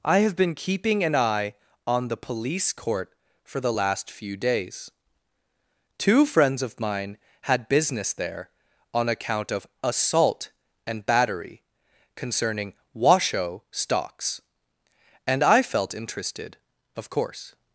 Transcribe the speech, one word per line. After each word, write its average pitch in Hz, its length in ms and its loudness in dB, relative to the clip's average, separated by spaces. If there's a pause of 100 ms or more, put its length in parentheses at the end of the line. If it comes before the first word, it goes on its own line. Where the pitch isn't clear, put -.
(I 170 160 4
have 208 160 2
been 175 200 2
keeping 196 480 0
an 156 120 2
eye 107 380 0 (320)
on 123 220 0
the 117 100 -4
Police 127 560 -4
Court 98 400 -6 (300)
for - 160 -8
the 123 140 0
last 98 380 0
few 101 280 -8
days. 113 520 -2 (1080)
Two 262 280 6
friends 135 360 2
of 120 180 -8
mine 101 380 -4 (240)
had 120 260 0
business 135 460 0
there, 87 380 -6 (440)
on 120 140 0
account 110 440 -4
of 101 140 -4 (180)
assault 127 680 0 (360)
and 110 180 -6
battery 110 580 0 (540)
concerning 110 580 -4 (200)
Washoe 107 760 2
stocks, - 680 -4 (840)
and 135 180 2
I 214 180 8
felt 101 320 -2
interested, - 600 -8 (400)
of - 140 -10
course.) - 460 -6 (180)